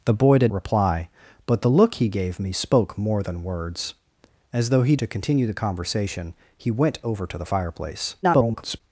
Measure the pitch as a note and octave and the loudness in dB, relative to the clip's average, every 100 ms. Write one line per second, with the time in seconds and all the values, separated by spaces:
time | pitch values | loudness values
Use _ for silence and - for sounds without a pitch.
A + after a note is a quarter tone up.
0 | - G#2+ C3+ C#3 B2+ G2 - A2 G2 E2 | 0 4 6 6 4 0 -2 2 2 0
1 | E2 _ - _ - A#2 B2 C#3+ A3+ - | -6 _ -20 _ -2 0 4 4 4 2
2 | A2+ G2 F#2 F2+ F#2+ F2+ - C3 G2 - | -2 -2 -4 -4 -6 -6 2 2 2 -4
3 | G#2+ G#2+ F#2+ F2 F2 F2 E2+ E2+ - - | -2 -2 -2 -6 -6 -6 -6 -8 -12 -14
4 | _ _ _ _ _ A#2+ A#2 C3 B2+ C#3+ | _ _ _ _ _ -4 2 4 4 2
5 | A2 G2+ B2 C#3+ A#2 G2+ G#2+ F2+ F2 A2 | 0 -4 0 2 2 0 -2 -2 -4 -2
6 | G2+ - E2+ - _ _ A#2+ A2 D3+ - | -4 -6 -10 -14 _ _ -4 0 0 -2
7 | A#2+ G#2 F#2 - E2+ G2 F2 - D#2 D#2 | -6 -4 -6 -8 -2 -2 -2 -6 -10 -8
8 | - - F3+ D#3 A#2 A2+ - - _ | -12 -2 2 4 2 -2 -10 -14 _